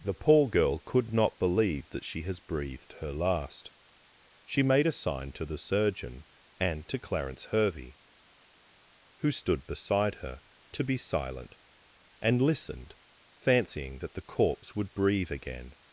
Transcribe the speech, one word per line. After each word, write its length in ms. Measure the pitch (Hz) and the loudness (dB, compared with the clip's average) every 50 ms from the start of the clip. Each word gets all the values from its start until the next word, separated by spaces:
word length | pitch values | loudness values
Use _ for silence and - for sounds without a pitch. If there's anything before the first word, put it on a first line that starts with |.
| - | -2
The 100 | 98 92 | -4 -4
poor 340 | - - 151 156 151 147 120 | 0 4 6 6 6 6 4
girl 300 | 92 87 80 69 71 78 | 4 4 4 4 2 -2
could 340 | - - - 127 120 113 110 | -4 0 0 0 2 2 2
not 240 | 110 110 - - | 2 2 2 2
believe 520 | - 95 90 87 107 113 98 78 69 - - | 2 2 2 4 4 4 2 0 -2 -6 -6
that 140 | - - - | -8 -8 -8
she 200 | - - 85 80 | -6 -8 -6 -4
has 160 | 92 92 87 | -6 -6 -8
breathed 560 | - - 85 76 73 69 65 - - - - - | -6 -4 -4 -4 -4 -4 -8 -10 -14 -20 -12 -8
her 100 | 78 73 | -6 -6
last. 600 | 71 76 85 92 92 80 71 69 - - - - - - - - - - - - - - - - - - - | -4 0 0 2 2 0 -2 -6 -10 -12 -14 -16 -20 -20 -20 -20 -20 -20 -20 -20 -20 -20 -20 -20 -20 -20 -12
She 180 | - - 139 | -4 0 2
made 240 | 135 135 131 139 151 | 4 4 4 4 4
a 60 | 165 | 2
sign 400 | 147 - - 90 71 67 67 69 | -2 0 -2 -2 -2 -2 -6 -8
to 120 | - - 82 | -6 -8 -6
the 140 | 73 78 73 | -6 -6 -8
surgeon, 680 | - - 95 104 107 107 92 - - 62 62 65 71 - - - - - - - | -2 0 2 4 4 2 0 -2 -10 -10 -10 -14 -16 -20 -20 -20 -20 -20 -6 -2
and 260 | 92 90 80 76 76 | 0 0 0 -2 -6
to 140 | - - 127 | -6 -8 -8
Clarence 460 | - - - 80 69 65 65 - - | -4 -4 -2 -2 -2 -4 -6 -10 -8
Hervey, 520 | - - 110 110 101 80 73 64 64 - - - - - - - - - - - - - - - - - - - - - - - - - - | -2 2 2 2 2 0 -4 -14 -14 -18 -20 -20 -20 -20 -20 -20 -20 -20 -20 -20 -20 -20 -20 -20 -20 -20 -20 -20 -20 -20 -20 -20 -20 -10 -2
who 120 | - 151 | 0 0
stood 380 | 139 - - - 85 69 - - | 0 0 0 0 0 0 0 -8
beside 480 | 69 - - - 101 101 104 104 - | -8 -6 -2 0 2 2 2 2 0
her, 260 | - - 65 64 65 - - - - - - | -4 -8 -8 -8 -10 -14 -20 -20 -20 -20 -12
to 120 | - - 135 | -6 -4 -2
be 140 | 127 131 123 | -2 -2 -2
silent; 560 | - - - 78 67 65 65 64 60 - - - - - - - - - - - - - - - | -2 -2 -2 -2 -2 -4 -8 -8 -10 -12 -18 -20 -20 -20 -20 -20 -20 -20 -20 -20 -20 -20 -14 -2
and 220 | 110 110 123 123 | 0 2 2 4
listened, 540 | 131 151 156 - - - 71 64 64 - - - - - - - - - - | 4 2 2 0 -4 -6 -8 -10 -12 -16 -18 -20 -20 -20 -20 -20 -20 -20 -20
fancying 680 | - - - 110 123 101 - - 78 69 65 67 65 | -2 2 4 4 4 2 0 -6 -6 -6 -8 -8 -8
that 140 | 82 80 - | -8 -8 -8
the 80 | - | -10
corpse 520 | - - - - 113 85 71 - - - - | -12 -6 2 4 4 4 4 -2 -8 -8 -4
would 220 | 104 104 95 - | -4 -4 -4 0
breathe 340 | 98 98 98 104 98 90 80 | 2 2 4 4 2 0 -2
again. 460 | 73 69 - 67 64 62 62 65 - - - - | -4 -8 -6 -10 -10 -10 -12 -14 -16 -20 -20 -20